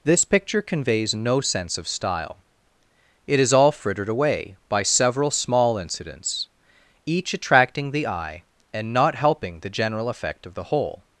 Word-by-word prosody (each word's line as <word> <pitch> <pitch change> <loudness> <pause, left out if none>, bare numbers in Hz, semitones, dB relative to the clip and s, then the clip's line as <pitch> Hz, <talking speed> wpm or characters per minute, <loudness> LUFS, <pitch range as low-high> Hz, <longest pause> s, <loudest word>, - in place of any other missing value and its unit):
This 165 +3 +5
picture 200 +1 +1
conveys 120 - 0
no 120 +5 0
sense 90 -9 -1
of - - -12
style; - - -4 0.9
it 140 - +2
is 135 -1 +4
all 140 +3 +8
frittered 100 -6 -5
away 115 -5 -1
by 105 -1 0
several 125 +8 +3
small 120 -4 +2
incidents, 90 -6 -5 0.6
each 180 +5 -2
attracting 140 -4 +3
the 150 +1 -2
eye 80 +1 -7 0.3
and 110 +1 -6
not 125 - +3
helping 125 - -1
the 90 - -10
general 110 +3 -3
effect 120 - -8
of - - -20
the - - -9
whole. - - -3
125 Hz, 155 wpm, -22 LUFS, 110-145 Hz, 0.9 s, all